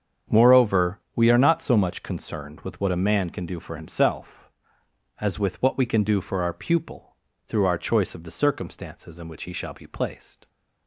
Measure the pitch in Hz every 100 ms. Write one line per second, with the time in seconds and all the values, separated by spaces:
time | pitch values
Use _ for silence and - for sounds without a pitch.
0 | _ _ _ 107 123 127 110 95 87 95
1 | _ - 117 120 139 165 - 113 98 -
2 | - 87 - 78 73 76 92 - 98 90
3 | 98 104 90 - 87 87 - 78 78 -
4 | 135 76 - - _ _ _ _ _ _
5 | _ _ 104 92 98 - 131 - 127 110
6 | 104 101 - 95 87 - - 165 165 -
7 | _ _ _ _ _ 110 95 87 - 113
8 | 92 85 85 - 147 139 87 - 78 -
9 | - 82 82 80 - 87 80 76 78 -
10 | 117 - - - _ _ _ _